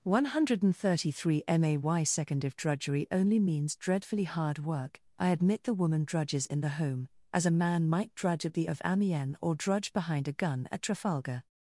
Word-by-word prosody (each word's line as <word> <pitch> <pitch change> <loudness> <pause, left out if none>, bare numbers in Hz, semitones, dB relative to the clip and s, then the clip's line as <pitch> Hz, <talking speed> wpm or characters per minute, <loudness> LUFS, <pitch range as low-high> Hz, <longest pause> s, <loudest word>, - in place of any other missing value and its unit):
One 210 +8 +4
hundred 285 -7 +1
thirty 185 -3 +3
three 150 +1 0
M 165 0 +4
A 155 -1 +3
Y 160 +3 +1
Second 145 -1 +1
IF 135 -2 -3
drudgery 145 -1 -1
only 195 +4 +4
means 155 -7 +1
dreadfully 195 +2 -1
hard 155 -4 -3
work, 145 -4 -5 0.2
I 180 - +3
admit 180 +6 +2
the 245 -3 +1
woman 160 -5 +1
drudges 145 -4 -1
in 145 +1 -2
the 150 - -1
home, 140 -4 -3 0.2
as 180 0 +2
a 175 - +5
man 170 -1 +3
might 200 +8 0
drudge 170 -5 -1
at 165 -2 -4
the 165 -1 +1
of 155 -3 -4
Amiens 175 -8 +1
or 165 -2 0
drudge 200 +4 0
behind 160 -8 -2
a - - -3
gun 135 -5 -3
at - - -7
Trafalgar. 140 - -3
165 Hz, 200 wpm, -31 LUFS, 150-185 Hz, 0.2 s, a